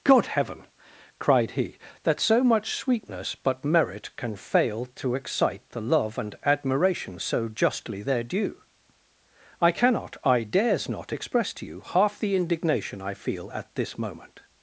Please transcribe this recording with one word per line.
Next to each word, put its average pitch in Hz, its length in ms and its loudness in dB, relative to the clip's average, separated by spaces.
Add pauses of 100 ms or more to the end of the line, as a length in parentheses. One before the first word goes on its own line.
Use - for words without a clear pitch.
"Good 262 220 8
Heaven," - 420 -4 (520)
cried 123 320 4
he, - 260 -4 (260)
"that 160 160 2
so 233 240 4
much 226 320 2
sweetness 107 600 -4
but - 280 -2
merit 143 520 0
can 113 200 -6
fail 123 600 0
to 123 200 -2
excite 131 540 -4
the 117 120 -8
love 113 360 0
and 107 260 -6
admiration 143 760 0
so 117 280 -2
justly 110 540 -2
their 120 220 -2
due! 175 400 -4 (960)
I 170 100 6
cannot, 175 520 0
I 127 200 4
dares 180 460 0
not 95 240 -6
express - 400 -4
to - 120 -10
you 85 160 -10
half - 380 0
the 196 160 0
indignation 160 680 0
I 98 120 -6
feel 95 380 -6
at - 240 -10
this - 220 -4
moment!" 104 440 -8 (220)